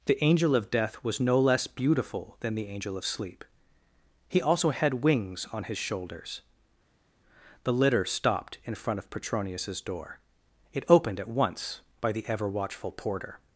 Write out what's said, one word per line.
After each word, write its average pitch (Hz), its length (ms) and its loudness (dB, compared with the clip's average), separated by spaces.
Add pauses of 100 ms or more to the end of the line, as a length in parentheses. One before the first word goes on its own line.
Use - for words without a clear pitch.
The 135 180 4
angel 160 320 6
of 110 160 0
death 110 320 0
was 113 160 -2
no 123 200 4
less 131 280 4
beautiful 127 720 -2
than 110 160 -4
the 107 120 -4
angel 101 300 -6
of 92 80 -8
sleep. - 400 -6 (800)
He - 140 2
also 165 300 4
had 131 320 0
wings 107 480 0
on 107 140 -6
his 107 120 -6
shoulders. 90 640 -8 (1200)
The 127 80 0
litter 123 320 4
stopped - 600 -2
in 117 100 -6
front 104 240 -4
of - 120 -10
Petronius's 98 720 -6
door. 87 400 -8 (520)
It 135 160 -6
opened 123 320 6
at 101 80 -8
once 113 540 -2 (180)
by 113 120 0
the 107 140 -4
ever 104 220 -2
watchful 98 420 -4
porter. - 480 -6 (180)